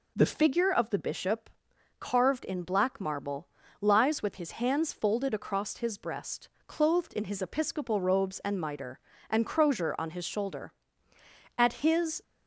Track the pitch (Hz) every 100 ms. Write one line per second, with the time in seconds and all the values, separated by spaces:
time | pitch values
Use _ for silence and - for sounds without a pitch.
0 | _ - 254 - 311 311 381 - 214 185
1 | - - 185 220 - _ _ _ _ _
2 | - 247 254 269 - 185 175 190 254 -
3 | 165 147 143 139 - _ - _ 208 208
4 | 269 302 202 - 170 - 240 285 320 -
5 | 208 226 262 208 - 196 208 - 233 202
6 | 165 135 - - - _ - - 302 349
7 | - - 170 135 - - 311 - 247 214
8 | 185 190 196 - 202 196 156 147 127 123
9 | _ - - 220 220 - 302 226 160 -
10 | 160 175 175 214 202 143 139 _ _ _
11 | _ _ - - - - 240 - 311 330
12 | 330 - _ _